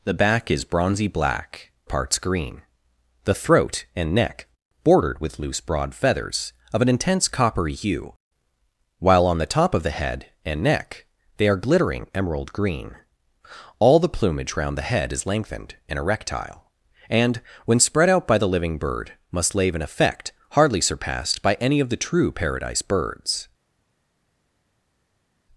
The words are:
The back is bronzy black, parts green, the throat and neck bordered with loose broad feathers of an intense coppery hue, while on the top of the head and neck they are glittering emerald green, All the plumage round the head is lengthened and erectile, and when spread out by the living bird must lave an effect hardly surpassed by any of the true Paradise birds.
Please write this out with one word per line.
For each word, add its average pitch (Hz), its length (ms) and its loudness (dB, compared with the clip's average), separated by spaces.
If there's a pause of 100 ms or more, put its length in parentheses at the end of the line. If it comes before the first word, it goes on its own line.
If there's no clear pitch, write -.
The 98 120 -2
back 107 340 0
is 69 160 0
bronzy 98 420 0
black, - 640 -4 (120)
parts - 340 -4
green, 90 440 -4 (640)
the 98 80 2
throat - 520 2 (100)
and 80 160 0
neck 104 360 0 (340)
bordered 143 400 2
with 76 160 -6
loose 71 220 -6
broad 71 340 -4
feathers 73 580 -2 (220)
of 104 80 0
an 123 60 4
intense 175 400 0
coppery 92 480 -2
hue, 76 400 -4 (840)
while 90 300 6
on 85 100 2
the 80 80 0
top 160 300 2
of 82 80 0
the 82 80 -2
head 65 340 -6 (180)
and 76 200 -4
neck - 420 -2 (320)
they 104 100 4
are 101 100 2
glittering 107 540 0
emerald 80 400 -4
green, 71 440 -4 (800)
All 135 220 8
the 165 100 2
plumage 73 460 -2
round 73 200 -2
the 67 140 -6
head 76 220 -2
is 67 160 -6
lengthened 98 480 -6 (120)
and 71 120 -4
erectile, - 640 -6 (440)
and 117 320 0 (260)
when 120 120 4
spread 160 320 4
out 185 160 2
by 110 140 4
the 104 80 2
living 85 320 0
bird 60 320 -4 (180)
must 87 240 -2
lave 95 220 0
an 80 60 -4
effect - 500 -4 (200)
hardly 139 300 4
surpassed - 640 -4
by 101 160 4
any 143 200 2
of 131 100 0
the 113 140 -4
true 160 280 0
Paradise 65 500 -4
birds. - 680 -4 (2000)